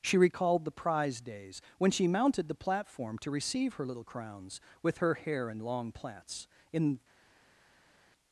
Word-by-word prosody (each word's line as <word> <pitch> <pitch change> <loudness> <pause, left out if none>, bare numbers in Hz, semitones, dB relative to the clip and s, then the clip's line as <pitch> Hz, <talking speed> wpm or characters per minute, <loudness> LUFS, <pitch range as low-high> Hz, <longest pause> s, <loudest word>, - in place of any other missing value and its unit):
She 195 - +4
recalled 175 -1 +6
the 155 - -3
prize 150 -6 0
days, 100 -5 -12 0.2
when 190 +1 +6
she 185 -1 +4
mounted 195 - +4
the 160 - -4
platform 190 - -3
to - - -6
receive 250 - 0
her 145 - -4
little 125 -2 -7
crowns, 105 -6 -10 0.2
with 165 -1 +1
her 170 -2 +4
hair 140 -7 -3
in 110 0 -8
long 120 0 -4
plaits. - - -10 0.3
In 150 -5 +2
150 Hz, 160 wpm, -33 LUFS, 120-180 Hz, 0.3 s, recalled